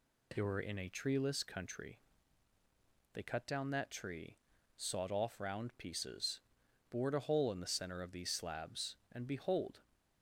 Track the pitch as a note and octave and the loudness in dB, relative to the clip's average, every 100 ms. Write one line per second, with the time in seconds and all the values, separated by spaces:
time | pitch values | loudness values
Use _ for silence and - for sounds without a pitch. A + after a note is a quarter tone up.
0 | _ _ _ - G2+ G2 G2+ G2+ F#2 - | _ _ _ 0 2 2 0 -4 -4 -2
1 | C#3 C3+ C3+ C3+ - - - - - - | 2 4 2 0 -2 -4 -6 -8 -10 -12
2 | _ _ _ _ _ _ _ _ _ _ | _ _ _ _ _ _ _ _ _ _
3 | _ - - A#2 - C#3 C#3 C#3 - - | _ -8 -2 -2 0 -2 2 0 -2 -6
4 | G2 E2 E2 - _ _ _ - - G2 | -6 -6 -8 -14 _ _ _ -6 -2 0
5 | F#2 G2+ A2+ - G2 G2+ A#2+ - F#2 E2 | 2 4 2 0 -2 -2 -4 -6 -6 -4
6 | - G1+ - - _ _ _ _ _ A#2+ | -4 -2 -2 -2 _ _ _ _ _ 2
7 | C3+ C#3+ - D3+ C3 F#2+ F2 - F#2 F2+ | 4 2 6 6 6 2 0 -2 0 -4
8 | F2+ F2+ F2 - E2+ D#2 D#2+ - - - | -4 -4 -2 -2 -2 -2 -4 -4 -6 -6
9 | _ A#2+ B2 C#3 - F3+ G#2 - _ _ | _ -8 -4 -2 2 2 0 -8 _ _
10 | _ _ | _ _